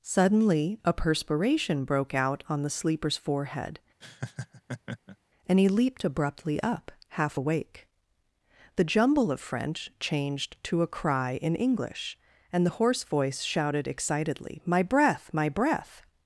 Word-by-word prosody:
Suddenly 195 -2 +3
a 170 - +3
perspiration 160 - +1
broke 135 0 -1
out 135 +1 0
on 150 -2 -2
the 145 - -2
sleeper's 160 -1 -1
forehead, 140 -2 -5 1.7
and 185 +1 +5
he 195 0 +7
leaped 245 +6 +1
abruptly 150 +1 -2
up, 235 0 -3 0.2
half 150 -2 -2
awake. 155 +2 -3 0.9
The 185 - +4
jumble 230 - +4
of - - -5
French 155 +2 -6
changed 140 -3 -3
to 170 -2 +1
a - - +2
cry 130 -5 -1
in 165 0 0
English, 245 +1 -2 0.3
and 175 0 +3
the 175 - -1
hoarse 245 +2 +3
voice 135 -2 -1
shouted 145 -3 0
excitedly, 155 0 -3
"My 180 +1 +3
breath, 275 +8 +3
my 155 -1 +1
breath!" 145 - -1
160 Hz, 135 wpm, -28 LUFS, 145-195 Hz, 1.7 s, he